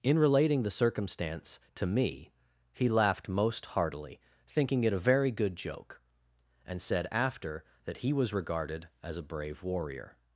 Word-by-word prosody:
In 140 +5 +5
relating 145 -2 +6
the 105 - -1
circumstance 95 -8 -1 0.2
to - - -2
me 120 +8 0 0.4
he 125 - +2
laughed 105 -5 +3
most 105 +4 0
heartily, 75 +1 -3 0.3
thinking 135 -4 +1
it 110 -2 +4
a - - +1
very 130 +8 +5
good 105 -6 -1
joke, - - -10 0.6
and 90 -1 -7
said 90 0 0
after 110 -11 -2 0.2
that - - -7
he 130 - -1
was 130 -7 +1
regarded 80 -4 -3
as 85 0 -7
a - - -5
brave 75 +1 -8
warrior. 85 -10 -5
100 Hz, 155 wpm, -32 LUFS, 80-125 Hz, 0.6 s, relating